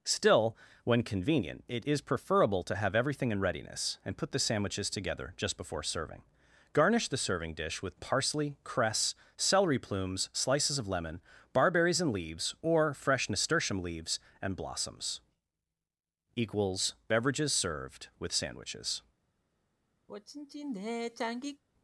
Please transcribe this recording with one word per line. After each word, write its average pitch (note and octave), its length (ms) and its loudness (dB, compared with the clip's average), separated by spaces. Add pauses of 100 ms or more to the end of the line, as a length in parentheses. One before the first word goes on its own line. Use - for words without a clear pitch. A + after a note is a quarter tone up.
Still, A#2+ 520 4 (280)
when A#2+ 200 4
convenient, F#2+ 640 0
it A#2+ 180 -4
is C#3+ 160 0
preferable B2+ 640 2
to - 120 -4
have G2+ 200 0
everything B2+ 360 2
in G2+ 80 0
readiness, D#2+ 640 -2
and G2 140 -6
put D#3 140 -6
the C#3 80 -2
sandwiches G2+ 500 0
together E2 480 -6
just - 200 -2
before D2+ 260 -8
serving. D2+ 400 -6 (500)
Garnish G#3 360 4
the C3 80 -2
serving E2 360 -2
dish D#2 280 -6
with F#2 180 -8
parsley, C#3+ 640 -2
cress, - 500 0 (240)
celery F3+ 420 4
plumes, F#2+ 540 -2
slices C#3 460 0
of A2 80 -6
lemon, E2+ 340 -4 (320)
barberries E3+ 480 4
and D3+ 120 2
leaves, E2 480 -4
or D#3 320 4
fresh - 360 0
nasturtium G#2 520 0
leaves E2 380 -4 (220)
and G2 140 -2
blossoms. - 680 -6 (1120)
equals G2+ 600 0 (120)
Beverages C3 460 2
Served C#2+ 540 -4 (100)
with E2+ 160 -6
Sandwiches. - 720 -6 (2750)